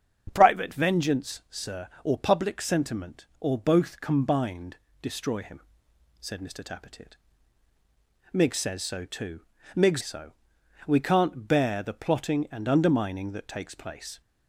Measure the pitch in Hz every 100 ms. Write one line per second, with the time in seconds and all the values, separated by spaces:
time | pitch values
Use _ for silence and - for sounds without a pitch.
0 | _ _ - - 190 190 - - 170 185
1 | 151 135 - - _ - - 92 90 -
2 | - 123 - 190 190 - - 165 143 110
3 | 87 - _ _ 151 127 151 170 - -
4 | - 147 131 143 117 87 87 - _ _
5 | 123 - - 110 - - _ _ _ _
6 | _ _ - 95 92 - - 87 - -
7 | - - _ _ _ _ _ _ _ _
8 | _ _ _ 190 151 - - 92 - 110
9 | 107 - 98 82 _ _ - - 190 147
10 | - - 78 _ _ _ _ _ - 143
11 | 143 185 180 131 107 151 127 101 104 -
12 | - 156 - 147 147 117 107 143 175 127
13 | 101 92 98 101 - 104 90 - - 73
14 | - - _ _